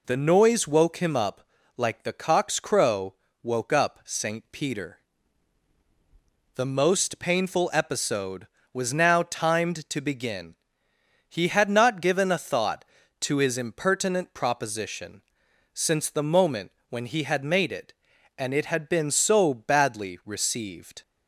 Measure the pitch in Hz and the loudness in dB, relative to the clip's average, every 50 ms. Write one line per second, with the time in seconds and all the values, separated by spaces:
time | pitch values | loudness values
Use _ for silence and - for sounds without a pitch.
0 | _ - 127 131 143 156 175 190 220 226 240 208 - 156 143 156 165 165 - - | _ -4 -4 0 2 4 6 6 6 6 4 0 -2 2 4 4 4 4 0 -4
1 | 185 165 147 123 104 95 - _ _ _ _ _ _ _ _ - 120 117 110 _ | -4 -2 0 0 -2 -2 -4 _ _ _ _ _ _ _ _ -2 -2 -2 -2 _
2 | _ 117 - - - - 160 185 208 - - - - - 214 202 160 123 107 98 | _ -10 -10 -8 0 2 2 2 2 0 -6 -8 -2 2 4 4 6 4 2 0
3 | 95 98 _ _ _ _ _ _ - 117 117 117 107 - 156 143 120 98 _ _ | -4 -8 _ _ _ _ _ _ -4 -2 -2 -2 -2 0 2 2 2 0 _ _
4 | _ - - - - 110 107 110 _ _ - - 156 139 117 104 87 85 - _ | _ -10 -8 -6 -6 -6 -8 -8 _ _ -10 -8 -6 -6 -4 -6 -8 -12 -14 _
5 | _ _ _ _ _ _ _ _ _ _ _ _ _ _ _ _ _ _ _ _ | _ _ _ _ _ _ _ _ _ _ _ _ _ _ _ _ _ _ _ _
6 | _ _ _ - _ _ _ _ _ _ _ - 127 135 135 135 139 165 196 - | _ _ _ -20 _ _ _ _ _ _ _ -6 -4 -2 0 2 2 2 2 2
7 | - - - _ - 175 175 185 190 180 - 180 175 165 - 151 - - 139 - | -2 -4 -6 _ -2 0 0 0 0 -2 -2 -2 -2 0 0 -2 -2 -2 -4 -6
8 | - - 117 101 98 95 95 90 - _ _ _ _ _ _ 123 127 117 135 156 | -4 -4 -4 -4 -4 -6 -8 -10 -14 _ _ _ _ _ _ -6 -6 -4 0 4
9 | 170 170 175 170 170 - - - 165 160 165 170 170 170 175 156 - _ - 156 | 4 4 4 4 2 -2 -4 -2 0 2 2 2 0 -2 -4 -6 -8 _ -8 -4
10 | 135 147 139 117 123 117 104 92 85 82 85 _ _ _ _ _ _ _ _ _ | -4 -4 -6 -4 -6 -6 -6 -8 -10 -14 -20 _ _ _ _ _ _ _ _ _
11 | _ _ _ _ _ _ - 165 170 170 - 202 208 202 202 214 226 247 220 180 | _ _ _ _ _ _ -4 -2 -2 2 2 2 2 4 4 4 4 4 2 0
12 | 151 175 185 185 196 185 180 156 - - - 123 110 95 78 - - _ _ _ | -2 0 2 2 2 0 0 -2 -2 -4 -2 -2 0 -2 -4 -6 -12 _ _ _
13 | _ _ _ _ - - 147 139 139 131 117 127 120 113 - - - 185 190 190 | _ _ _ _ -4 -2 0 2 2 2 0 -2 -6 -8 -10 -2 0 0 0 2
14 | - 190 180 180 180 _ _ - 143 123 120 _ 127 110 107 110 104 - - - | 0 -2 -2 -4 -6 _ _ -4 -2 -2 -2 _ -6 -8 -6 -8 -8 -8 -8 -12
15 | 90 90 92 98 _ _ _ _ _ _ _ _ _ _ _ - - - 160 156 | -12 -16 -18 -20 _ _ _ _ _ _ _ _ _ _ _ -4 -2 0 0 0
16 | - - _ 156 147 151 160 185 190 160 127 104 92 - _ _ _ _ 123 120 | -2 -4 _ -4 -2 4 4 4 4 4 0 -4 -8 -10 _ _ _ _ -8 -8
17 | 120 117 139 160 139 127 156 139 135 147 175 196 185 123 104 90 - - _ _ | -8 -6 -6 -6 -2 -2 -4 -4 -2 0 0 0 0 -2 -6 -10 -10 -16 _ _
18 | _ _ _ _ _ _ _ - 135 127 135 151 143 - 170 160 151 _ 180 170 | _ _ _ _ _ _ _ -8 -6 -2 -2 -2 -2 -2 -4 -6 -2 _ -2 0
19 | 151 147 - - - - 214 214 190 151 131 117 _ - 143 147 143 135 113 104 | 0 0 0 0 2 4 4 6 6 4 2 -2 _ 2 4 4 4 2 0 -6
20 | 104 95 90 87 _ 107 104 98 - - - 123 110 101 87 82 - - - - | -8 -10 -10 -12 _ -10 -6 -4 -4 -4 -4 -4 -6 -8 -10 -12 -18 -20 -20 -20
21 | _ _ _ _ _ | _ _ _ _ _